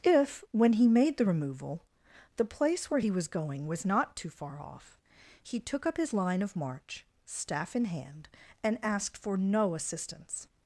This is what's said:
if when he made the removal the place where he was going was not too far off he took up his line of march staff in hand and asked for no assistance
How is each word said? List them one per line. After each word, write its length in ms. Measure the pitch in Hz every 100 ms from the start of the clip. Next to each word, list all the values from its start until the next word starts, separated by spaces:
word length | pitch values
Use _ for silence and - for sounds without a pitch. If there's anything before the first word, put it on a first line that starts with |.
if 400 | 359 320 277 - -
when 220 | 220 233
he 140 | 220 240
made 300 | 233 302 277
the 80 |
removal 600 | 214 165 139 135 143 160 _ _ _ - - -
the 80 |
place 460 | 220 - 302 349 -
where 100 | 285
he 120 | 220
was 180 | 185 156
going 380 | 170 151 139 151
was 180 | 165
not 300 | 190 202 285
too 140 | - 165
far 320 | - 147 147
off 380 | - - - _ _ _ - -
he 160 | - 240
took 280 | - 285 330
up 100 | 330
his 160 | 320
line 300 | 208 180 185
of 140 | 202 175
march 500 | 135 131 - - _ _
staff 500 | - - - 147 165
in 120 | 240 233
hand 420 | 165 139 151 - - - -
and 160 | 214 233
asked 340 | 214 202 - -
for 200 | 214 196
no 380 | 190 214 202
assistance 760 | 160 - 165 - 151 - - - _